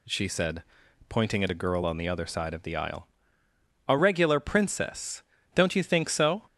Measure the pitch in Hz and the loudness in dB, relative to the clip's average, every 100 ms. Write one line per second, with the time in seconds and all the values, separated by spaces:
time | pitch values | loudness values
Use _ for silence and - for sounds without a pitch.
0 | - - 98 - 82 80 - _ _ _ | -6 -4 -2 -2 -2 -4 -12 _ _ _
1 | - 117 110 104 95 85 92 90 85 82 | -4 -2 0 0 0 -2 -2 0 -2 -2
2 | 85 87 82 - 82 80 82 80 78 78 | -4 -4 -6 -6 -6 -6 -6 -6 -6 -8
3 | - _ _ _ _ _ _ _ - 139 | -14 _ _ _ _ _ _ _ 0 4
4 | 190 170 165 147 - 202 196 - - - | 4 4 2 2 2 2 2 -2 -6 -6
5 | - - _ _ _ - 185 202 165 170 | -12 -12 _ _ _ 2 2 2 2 0
6 | 160 - 156 196 - | 0 2 2 2 -6